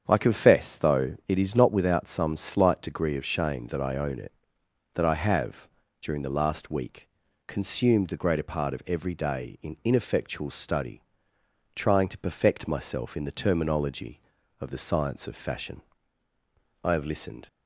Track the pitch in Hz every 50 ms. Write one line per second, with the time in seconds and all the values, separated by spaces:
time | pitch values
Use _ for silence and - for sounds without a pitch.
0 | _ - 101 107 - 123 107 - - 123 92 - - - - - - 78 71 67
1 | 67 69 - - _ - 95 92 95 95 107 120 123 - 101 98 87 90 87 82
2 | - - - - 85 78 78 78 - - - 101 95 90 - - - 80 73 -
3 | 82 78 71 67 67 - - - 82 76 71 64 60 58 73 69 67 67 65 69
4 | 73 71 67 58 50 - _ _ _ _ _ _ _ _ _ _ _ _ _ -
5 | 85 80 78 76 78 107 98 78 62 52 50 - - _ _ _ _ _ _ _
6 | - - 76 73 69 67 67 73 76 76 76 - - - 76 71 62 - - -
7 | _ _ _ _ _ _ _ _ _ - - 101 95 - - - 123 123 117 107
8 | 95 80 92 - - 87 80 76 - - - 85 73 69 67 64 - - 90 80
9 | 78 92 85 - 78 73 69 65 62 60 - - - 78 78 _ _ 117 127 120
10 | - - - 80 - - - - 76 69 - - - - 82 73 65 58 50 50
11 | _ _ _ _ _ _ _ _ _ _ _ _ _ _ _ - - 113 101 98
12 | 95 92 - - - 90 - - - 104 - - - - 76 67 - - - 67
13 | 58 - - 80 73 71 - - - 104 90 82 80 78 78 76 73 71 65 -
14 | - 57 - _ _ _ _ _ _ _ _ _ - - - - - - - 80
15 | 73 71 - - - - - - - - 65 - - - - - - _ _ _
16 | _ _ _ _ _ _ _ _ _ _ _ _ _ _ _ _ - 90 85 80
17 | 71 76 78 - - - 57 62 - - _ _ _